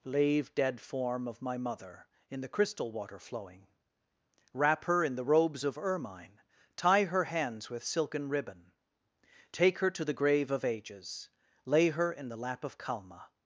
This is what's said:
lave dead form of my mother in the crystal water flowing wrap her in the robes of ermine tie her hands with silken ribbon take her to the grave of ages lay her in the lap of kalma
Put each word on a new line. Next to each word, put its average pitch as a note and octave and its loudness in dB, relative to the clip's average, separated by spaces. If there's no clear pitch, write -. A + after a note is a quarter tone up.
lave D3 2
dead C3+ 2
form B2+ -4
of A2+ -10
my B2+ -4
mother A2+ -8
in C3+ -8
the C3 -8
crystal D3 0
water G2+ -8
flowing G2 -10
wrap D3 2
her F3 2
in C3+ 0
the B2 -8
robes D3 4
of C#3 -2
ermine C3 -6
tie G3 4
her F3 2
hands C3+ -4
with A#2+ -6
silken D3 -2
ribbon G2+ -4
take F3+ 4
her F#3 2
to E3+ -4
the D3 0
grave C#3+ 2
of C3+ 0
ages G#2 -6
lay D#3+ 6
her E3 -2
in C#3 -10
the A2+ -10
lap B2 -6
of C#3+ -8
kalma F#2+ -8